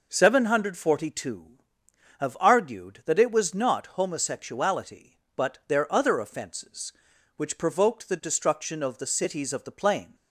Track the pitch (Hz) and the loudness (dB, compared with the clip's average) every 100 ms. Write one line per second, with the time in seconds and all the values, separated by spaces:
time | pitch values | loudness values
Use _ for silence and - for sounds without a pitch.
0 | _ - 185 262 226 226 202 180 160 147 | _ 4 6 6 2 0 -2 -4 0 0
1 | 156 - 139 98 80 _ _ _ _ _ | -2 -8 -10 -10 -14 _ _ _ _ _
2 | _ _ 135 - 190 240 160 101 90 - | _ _ -6 2 6 6 2 -12 -12 -10
3 | - 165 240 220 175 190 240 110 - - | 0 4 4 4 0 -2 0 0 -4 -4
4 | 185 160 - 131 - 120 170 160 - 98 | -4 -2 -4 -6 -8 -2 0 -2 -6 -20
5 | - _ _ - 135 - - 143 147 208 | -20 _ _ -4 -4 -4 0 0 2 2
6 | 277 143 104 - 98 - - - - _ | 2 0 -2 -10 -12 -14 -16 -14 -14 _
7 | _ _ _ - 151 - 165 143 208 226 | _ _ _ -8 -8 -2 -2 2 2 0
8 | - 170 165 - 170 151 - 160 135 117 | -8 -8 -4 0 0 -2 -6 -6 -6 -6
9 | 131 - 180 156 139 135 - - 196 175 | -6 -2 -2 -4 -6 -6 -10 -2 0 0
10 | 87 _ _ | -6 _ _